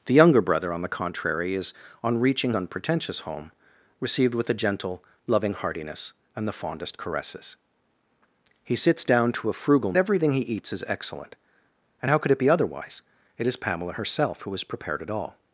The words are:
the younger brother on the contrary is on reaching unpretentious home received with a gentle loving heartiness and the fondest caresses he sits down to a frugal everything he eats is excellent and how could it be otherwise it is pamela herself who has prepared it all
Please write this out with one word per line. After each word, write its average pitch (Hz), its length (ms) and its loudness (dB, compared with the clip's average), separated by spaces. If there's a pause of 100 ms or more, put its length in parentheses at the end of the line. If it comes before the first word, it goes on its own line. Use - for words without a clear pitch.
the 131 80 0
younger 147 280 10
brother 87 320 0
on 85 80 -4
the 87 60 -4
contrary 87 680 -2
is 92 180 -4 (300)
on 117 160 0
reaching 131 360 2
unpretentious 95 640 -2
home 76 320 -10 (480)
received 127 340 2
with 117 160 -2
a 117 40 2
gentle 98 500 -4 (240)
loving 104 260 2
heartiness 80 600 -8 (220)
and 107 120 -4
the 101 60 -4
fondest 80 440 -8
caresses - 580 -8 (1080)
he 123 120 0
sits - 280 2
down 120 300 4
to - 160 -2
a 98 40 -2
frugal 123 440 2
everything 185 360 2
he 135 80 0
eats 110 320 -4
is 95 140 -6
excellent - 480 -6 (680)
and 127 100 -2
how 151 100 4
could 151 120 0
it 135 80 6
be 131 100 4
otherwise 95 540 0 (340)
it 120 100 -2
is 123 100 0
pamela 87 380 -4
herself 110 480 -2
who 101 80 -6
has 95 120 -4
prepared - 380 -6
it 82 100 -8
all 98 240 -6 (180)